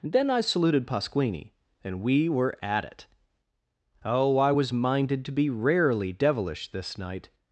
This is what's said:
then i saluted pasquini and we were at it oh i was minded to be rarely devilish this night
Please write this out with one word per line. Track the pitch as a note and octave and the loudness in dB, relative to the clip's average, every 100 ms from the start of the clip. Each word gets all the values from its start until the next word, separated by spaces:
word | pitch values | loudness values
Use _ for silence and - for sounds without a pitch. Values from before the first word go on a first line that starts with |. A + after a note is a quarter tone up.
then | D3+ B3 C#4 | 0 0 2
i | B3 | 0
saluted | A3 F3+ E3 C#3+ B2 | 0 2 2 2 0
pasquini | A2+ - C#3 B2+ E2 - _ _ _ | -4 -2 0 0 -4 -10 _ _ _
and | G2 F#2 | -10 -4
we | A2+ C#3 E3 | 0 2 2
were | C3+ B2+ - | 0 -2 -4
at | G#2 G#2 | -2 -2
it | - - - _ _ _ _ _ _ _ _ _ | -4 -16 -20 _ _ _ _ _ _ _ _ _
oh | G#2 B2 C3+ C3+ | -2 0 2 4
i | C#3 | 4
was | C#3+ B2+ | 2 0
minded | B2 B2+ C3+ C3+ C3+ C3 | 0 0 0 0 -2 -2
to | |
be | C#3 D3 | 0 0
rarely | A#2 B2 F3 D#3 A2+ F#2+ | 0 0 2 2 2 -2
devilish | F#2 C#3+ C3 F2+ D2+ - | 0 0 2 -4 -6 -8
this | F#2+ - - | -10 -10 -10
night | F#2 F#2 - _ _ | -8 -8 -12 _ _